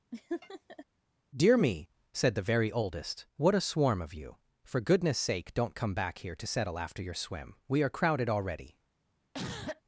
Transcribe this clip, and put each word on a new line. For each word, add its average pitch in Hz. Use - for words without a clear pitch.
"Dear 208
me!" 101
said 120
the 98
very 113
oldest. 90
"What 175
a 190
swarm 127
of -
you! 69
For -
goodness 160
sake -
don't 120
come 101
back 92
here 85
to -
settle 95
after 85
your 90
swim. -
We 143
are 139
crowded 147
already." 95